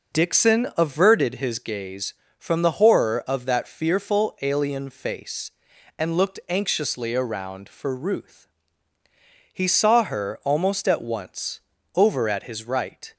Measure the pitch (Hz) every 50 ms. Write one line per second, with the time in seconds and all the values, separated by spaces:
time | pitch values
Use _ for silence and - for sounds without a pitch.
0 | _ _ - 151 170 175 - - - 226 220 226 247 - - - 170 147 135 147
1 | 180 214 226 185 143 120 117 107 135 123 113 113 _ - 107 101 98 95 95 98
2 | 98 - - _ _ _ _ _ - - 165 170 170 170 151 - 208 226 214 160
3 | 120 110 113 123 - - 135 131 120 127 123 120 - - - - 165 160 175 202
4 | - - 208 - 214 - - _ 139 139 139 147 147 143 139 135 139 135 - -
5 | - 113 101 - - - - - - - _ _ _ _ _ - _ - _ -
6 | 156 165 165 170 190 190 _ - _ - 175 196 208 - - - 147 - - 127
7 | 120 117 120 127 131 113 110 98 95 95 95 98 98 - - - - 139 131 127
8 | 135 190 196 131 - _ - - _ _ _ _ _ _ _ _ _ _ _ _
9 | _ _ _ _ _ _ _ _ _ _ _ - 185 180 - - - 214 233 240
10 | 214 143 131 107 101 98 107 - _ 139 143 160 180 196 196 - - 202 170 -
11 | - 117 113 104 92 - _ - - - - - _ _ _ _ _ _ _ 175
12 | 202 220 160 135 117 107 104 98 - - 113 107 113 117 127 131 104 95 - _
13 | - - _